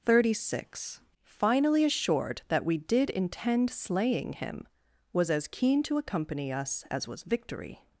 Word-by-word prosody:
Thirty 230 -1 +6
six, 210 - -5 0.2
finally 290 +8 +3
assured 300 0 +1
that - - +1
we 165 -1 +2
did 235 - +2
intend 235 +7 0
slaying 220 +3 -1
him, - - -8 0.5
was 175 -1 +2
as 150 -1 +1
keen 270 +3 +2
to 295 0 0
accompany 155 - -4
us 135 +1 -3
as 135 - -3
was - - -10
Victory. 235 0 -5
230 Hz, 145 wpm, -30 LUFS, 165-255 Hz, 0.5 s, Thirty